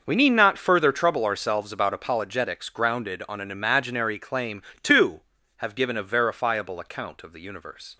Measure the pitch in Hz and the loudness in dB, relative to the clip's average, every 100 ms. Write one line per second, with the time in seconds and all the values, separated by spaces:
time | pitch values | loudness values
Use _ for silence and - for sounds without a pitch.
0 | - 185 285 233 202 - - 175 151 - | -2 2 4 6 6 4 2 4 4 4
1 | 170 147 107 98 - 107 101 101 101 95 | 0 2 0 0 0 -2 -2 -2 0 0
2 | - 120 98 117 120 90 - - 117 120 | -2 -2 -2 -2 -2 -4 -10 -2 -2 0
3 | 101 92 - 104 98 98 110 131 123 123 | -6 -10 -10 -10 -8 -4 0 0 0 -4
4 | 113 104 - 131 117 101 - - - 285 | -4 -4 -6 -6 -4 -10 -16 -10 4 6
5 | 139 78 _ _ _ _ 117 104 127 113 | 4 0 _ _ _ _ -8 -4 -4 -4
6 | 98 117 117 - 120 110 98 90 - - | -2 0 0 0 -2 -2 -6 -10 -10 -10
7 | 101 85 82 82 90 95 78 - - | -10 -12 -18 -16 -14 -14 -16 -18 -20